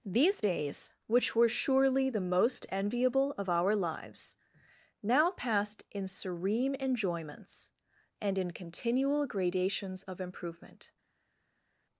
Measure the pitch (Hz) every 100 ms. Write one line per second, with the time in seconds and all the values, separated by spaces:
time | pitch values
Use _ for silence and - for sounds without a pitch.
0 | 202 190 330 403 208 165 147 156 - _
1 | - 240 247 226 233 - - 262 269 262
2 | 262 226 180 180 226 - - 190 202 240
3 | 247 269 277 - 190 170 185 214 175 147
4 | 107 - - - _ _ - - _ _
5 | 208 262 339 - 247 214 214 - - 202
6 | 190 - 190 175 185 226 262 277 269 240
7 | 190 170 156 - 190 - - _ _ _
8 | _ _ 208 190 180 170 170 - 233 254
9 | 277 294 277 208 180 180 185 - 190 185
10 | - 180 180 - 175 165 175 - - _
11 | _ _ _ _ _ _ _ _ _